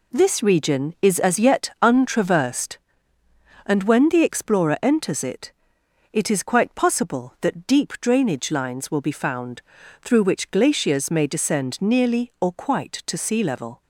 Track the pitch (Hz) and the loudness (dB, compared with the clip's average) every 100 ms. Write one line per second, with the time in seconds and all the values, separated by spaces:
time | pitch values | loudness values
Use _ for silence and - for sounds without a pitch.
0 | _ 247 381 - 208 175 147 135 147 - | _ 2 2 2 2 2 2 -2 -2 2
1 | 196 180 185 175 240 - - _ 220 247 | 2 4 0 2 2 2 -2 _ 4 4
2 | 254 - 185 175 123 - - - _ _ | 2 -2 0 0 0 -6 -10 -12 _ _
3 | _ _ _ _ _ - - 202 196 233 | _ _ _ _ _ -18 -2 0 4 4
4 | 302 339 311 - - 202 160 - 254 311 | 6 4 2 -2 -2 0 2 0 0 0
5 | - 151 131 - - _ _ _ _ _ | -2 -6 -6 -10 -16 _ _ _ _ _
6 | _ 220 190 202 - 240 - - 359 - | _ -4 -2 -4 0 0 0 0 0 0
7 | 202 135 123 _ 170 170 - 277 240 - | -4 -6 -8 _ -4 -4 0 0 0 -4
8 | 240 254 247 131 - 147 127 127 - 151 | 0 2 2 -2 -2 -4 -4 -8 -4 -4
9 | 151 - 156 123 123 120 _ - - - | -4 -4 -6 -6 -8 -12 _ -20 -20 -20
10 | - 233 190 - - 190 269 294 185 139 | 2 2 4 -2 -2 2 2 2 -2 -2
11 | - 160 147 156 - 151 131 - 196 254 | 0 0 0 -2 -2 -2 -4 -4 0 2
12 | 247 233 240 _ 180 - - 220 127 - | 2 -2 -4 _ -4 -4 -4 -4 -4 -12
13 | - 175 - 220 160 123 117 123 | -10 -8 -4 -2 -2 -4 -8 -12